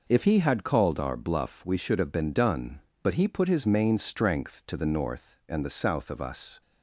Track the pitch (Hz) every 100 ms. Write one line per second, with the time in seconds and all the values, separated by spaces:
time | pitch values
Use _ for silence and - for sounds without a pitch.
0 | _ 120 202 214 160 120 - 131 95 73
1 | 69 62 58 80 64 - 85 92 - 104
2 | 76 82 78 73 120 73 62 67 _ _
3 | 98 92 202 - 180 170 107 104 110 107
4 | - - 107 76 62 - - 78 78 78
5 | 65 62 _ _ _ 78 69 - 113 78
6 | - 69 67 - - - _ _